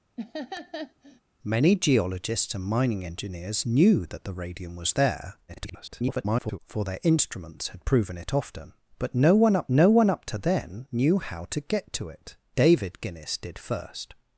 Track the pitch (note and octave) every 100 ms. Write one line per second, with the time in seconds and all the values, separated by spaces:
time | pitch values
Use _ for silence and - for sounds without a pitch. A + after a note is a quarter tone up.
0 | _ - G#3+ D#4 C4+ F4+ E4+ D#4 D4+ _
1 | C#4 _ _ _ G#2 A2 D#3 G3+ - B2
2 | F#2 F#2 - A2+ - G2 F#2+ A2+ B2+ G2+
3 | F2 E2+ G2+ F2+ F2+ G#2+ B2 A#2+ G3+ D#3
4 | E2+ E2 - F2+ F2 F2 F2 F2 E2 -
5 | C#3 E2 F2+ - - - - - - -
6 | B2 - G#2 A#2 - G2 _ A2 G2 F#2
7 | E3+ D#3+ - G2+ E2 E2+ - - - B2+
8 | G2+ F2 - C#3 - - E2+ _ _ _
9 | B2+ B2 D3 G#3 A3 F#3+ - C3 F#3 A3+
10 | G#3+ E3+ - G#2 D#3+ F3+ - G2 C3 A#2+
11 | C#3 F#3+ - E2+ F2 D3+ - G#3 - -
12 | F2 D2 - - _ - C#3+ D#3+ F#2+ -
13 | G#2 E2 D#2 - F2 E2 - G#2 - -
14 | - - _